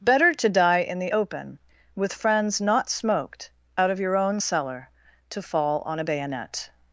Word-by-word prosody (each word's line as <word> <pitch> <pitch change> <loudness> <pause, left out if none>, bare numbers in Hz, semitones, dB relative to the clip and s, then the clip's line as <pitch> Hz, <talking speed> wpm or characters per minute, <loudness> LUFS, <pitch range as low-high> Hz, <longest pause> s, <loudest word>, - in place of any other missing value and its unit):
Better 275 +10 +7
to 230 -7 +1
die 175 -3 +5
in 175 - -3
the 180 +1 -4
open 70 - -3 0.4
with 195 0 -2
friends 215 -1 +1
not 210 +1 +2
smoked 215 -3 -2 0.3
out 185 0 +3
of 195 - -2
your 190 0 0
own 195 +2 0
cellar 135 -10 -3 0.4
to 205 - -7
fall 150 -4 -1
on 160 0 -5
a - - -2
bayonet. 140 -6 -5
185 Hz, 175 wpm, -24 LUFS, 155-210 Hz, 0.4 s, Better